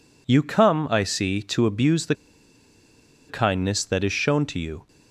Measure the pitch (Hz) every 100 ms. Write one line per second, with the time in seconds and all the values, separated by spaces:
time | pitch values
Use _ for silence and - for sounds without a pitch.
0 | _ _ - 131 - - 214 156 151 110
1 | 98 - 95 101 - - 117 104 139 165
2 | - 156 _ _ _ _ _ _ _ _
3 | _ _ _ - 113 92 95 104 - 95
4 | 98 - - 147 147 90 80 76 _ _
5 | _